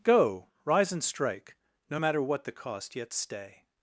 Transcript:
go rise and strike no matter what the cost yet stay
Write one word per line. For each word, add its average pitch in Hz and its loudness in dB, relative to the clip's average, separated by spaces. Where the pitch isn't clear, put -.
go 131 4
rise 185 2
and 175 -4
strike - -6
no 147 -6
matter 156 0
what 139 -2
the 127 -6
cost - -12
yet 120 -10
stay 98 -12